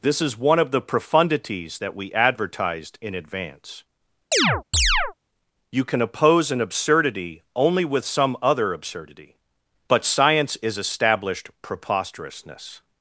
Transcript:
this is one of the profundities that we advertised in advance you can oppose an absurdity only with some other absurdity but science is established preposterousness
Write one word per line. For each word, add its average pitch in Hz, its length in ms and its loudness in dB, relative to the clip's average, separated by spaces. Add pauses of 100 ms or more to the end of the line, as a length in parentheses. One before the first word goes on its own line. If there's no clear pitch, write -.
this 147 200 0
is 131 160 -4
one 143 200 4
of 156 140 2
the 131 100 2
profundities 123 960 0
that 98 160 -6
we 98 200 -8
advertised 101 880 0
in 104 120 -8
advance 85 720 -10 (1900)
you 127 140 0
can 127 160 -2
oppose 156 500 4
an 127 100 -2
absurdity 104 840 -2 (100)
only 175 300 2
with 135 200 -2
some 135 380 0
other 123 300 2
absurdity 78 640 -14 (520)
but 120 160 4
science 147 520 2
is 110 200 -4
established 101 760 0 (120)
preposterousness - 1160 -8 (200)